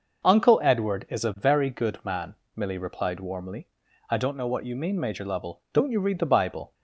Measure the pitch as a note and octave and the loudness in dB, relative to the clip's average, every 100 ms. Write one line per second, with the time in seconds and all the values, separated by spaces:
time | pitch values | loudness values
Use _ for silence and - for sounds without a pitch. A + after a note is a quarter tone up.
0 | _ _ E3+ G#3+ A#3+ A3+ C#3+ A#2 G#2+ G2 | _ _ 4 6 6 6 4 2 0 -2
1 | - A#2 A2+ G#2 C3+ D3 C#3 B2 A2+ - | -4 -4 -2 0 2 2 0 0 -2 -2
2 | G2 F2+ E2+ - _ - G2+ F#2 F2+ - | -6 -6 -6 -14 _ -6 -4 -4 -6 -4
3 | F#2 F2+ F#2 F#2 F#2 G#2+ - _ _ _ | -4 -4 -8 -8 -8 -10 -14 _ _ _
4 | _ A2+ B2+ C#3 B2 A#2+ B2 B2 E3 G3 | _ -2 -2 -2 -4 -4 -4 -6 -4 -2
5 | B2 G2+ G2 F#2 F2+ - _ D3 C#4+ A3 | -4 -4 -4 -4 -6 -12 _ 0 2 0
6 | G3 F#3 C#3 A#2 F#2 - - _ | -2 -2 2 4 2 -4 -12 _